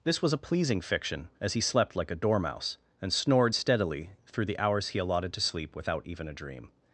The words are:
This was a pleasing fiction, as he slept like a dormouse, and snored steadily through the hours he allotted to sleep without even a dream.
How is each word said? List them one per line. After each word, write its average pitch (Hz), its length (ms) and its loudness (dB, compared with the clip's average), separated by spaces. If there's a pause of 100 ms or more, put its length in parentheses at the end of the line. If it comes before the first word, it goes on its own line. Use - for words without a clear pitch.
This 165 180 0
was 151 120 4
a 151 40 0
pleasing 143 440 2
fiction, 82 460 -2 (120)
as 101 140 -2
he 117 80 0
slept - 340 2
like 85 140 -2
a 87 60 -2
dormouse, 92 640 0 (240)
and 95 100 -2
snored 127 420 4
steadily 87 580 0 (140)
through 107 200 -2
the 101 120 -4
hours 104 320 0
he - 80 -4
allotted 90 360 0
to - 80 -6
sleep 78 340 -4
without 82 300 -4
even 80 220 -8
a 76 60 -10
dream. 67 360 -12 (240)